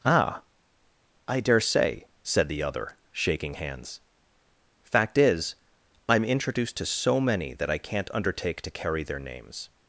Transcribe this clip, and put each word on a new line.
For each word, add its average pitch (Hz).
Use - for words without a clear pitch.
"Ah! 135
I 131
dare 117
say," -
said -
the 73
other, 64
shaking 76
hands. 69
"Fact 113
is, 104
I'm 113
introduced 123
to 101
so 127
many 95
that 73
I 76
can't -
undertake 92
to -
carry 80
their 71
names. 64